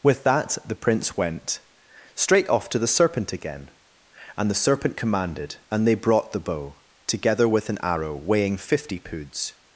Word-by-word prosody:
With 140 -4 +4
that - - +2
the - - -6
prince - - 0
went 85 -1 -3 0.6
straight - - +4
off - - +1
to 120 - 0
the 115 - 0
serpent 120 - +3
again, 70 -6 -9 0.7
and 105 0 -1
the 100 0 +4
serpent 140 +4 +2
commanded 95 -9 -3
and 110 +1 +1
they 115 - +6
brought 110 +1 +2
the 105 - -3
bow, 75 -7 -7 0.3
together 115 +1 +2
with 110 -1 +1
an 105 - -2
arrow 80 -4 -2
weighing 100 +6 0
fifty 145 - -2
poods. 75 -6 -6
105 Hz, 165 wpm, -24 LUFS, 85-115 Hz, 0.7 s, they